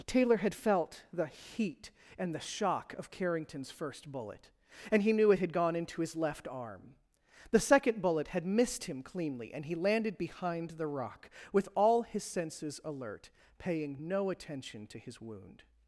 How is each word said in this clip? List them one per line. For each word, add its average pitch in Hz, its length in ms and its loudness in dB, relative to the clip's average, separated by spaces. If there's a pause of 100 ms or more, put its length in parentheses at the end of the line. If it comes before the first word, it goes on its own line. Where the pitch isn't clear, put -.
Taylor 240 320 6
had 196 180 0
felt 185 560 0
the 175 160 -2
heat - 640 -6 (260)
and 175 160 -2
the 151 60 -6
shock - 560 -2
of - 160 -10
Carrington's 160 600 -4
first 147 400 -10
bullet, 113 400 -10 (380)
and 214 140 6
he 220 100 6
knew 214 180 8
it 190 80 8
had 170 140 0
gone 170 220 2
into 170 260 -4
his 160 140 -2
left 160 320 -2
arm. 117 480 -10 (560)
The 226 80 8
second 254 420 6
bullet 160 280 2
had 175 160 -2
missed 220 400 2
him 131 180 -6
cleanly, 139 500 -6
and 143 120 -8
he 170 100 -4
landed 208 420 0
behind 170 540 -4
the 160 160 -6
rock, 135 420 -6 (220)
with 196 240 2
all 226 280 4
his 214 200 -4
senses 160 600 -6
alert, 131 480 -8 (260)
paying 151 420 -2
no 190 320 -2
attention 131 580 -8
to 117 100 -14
his - 220 -14
wound. 101 420 -14 (240)